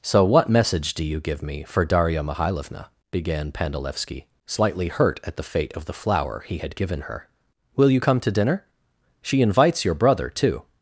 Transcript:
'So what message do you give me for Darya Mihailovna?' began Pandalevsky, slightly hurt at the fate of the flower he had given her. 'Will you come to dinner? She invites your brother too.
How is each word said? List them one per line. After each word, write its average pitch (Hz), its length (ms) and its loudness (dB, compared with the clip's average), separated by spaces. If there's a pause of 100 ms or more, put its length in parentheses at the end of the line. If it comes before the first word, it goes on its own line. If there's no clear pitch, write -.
'So 98 240 4
what 123 240 4
message 107 440 2
do 82 100 -6
you 78 160 -4
give 76 240 -6
me 73 200 -8
for - 220 0
Darya 82 380 2
Mihailovna?' 73 640 -6 (240)
began 78 400 -4
Pandalevsky, 69 760 -6 (200)
slightly 92 420 -2
hurt - 360 0
at - 140 -8
the - 60 -8
fate - 300 -4
of 80 120 -10
the - 80 -10
flower 71 540 -2
he 90 100 -8
had - 200 -10
given 85 260 -4
her. - 260 -12 (480)
'Will 139 140 6
you 131 100 4
come 127 220 2
to 113 100 0
dinner? 107 360 0 (560)
She 135 200 0
invites 127 420 4
your 87 100 2
brother 76 360 2
too. 98 320 0 (200)